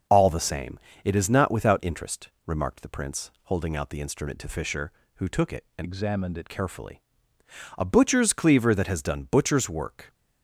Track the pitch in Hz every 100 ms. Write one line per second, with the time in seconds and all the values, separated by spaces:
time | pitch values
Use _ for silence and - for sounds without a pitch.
0 | _ 101 95 82 - 73 62 - - -
1 | 101 98 98 131 143 110 110 98 90 78
2 | - - - _ - 78 69 - - -
3 | 69 69 - _ _ 90 82 76 73 73
4 | 71 - 73 64 67 - 76 78 73 _
5 | _ _ 95 - 165 - _ - 87 92
6 | 104 101 92 85 82 - 95 - 52 -
7 | _ _ _ _ _ - - - 92 208
8 | 262 254 226 - 165 135 117 98 95 90
9 | 85 71 69 127 - 143 - 78 67 -
10 | - _ _ _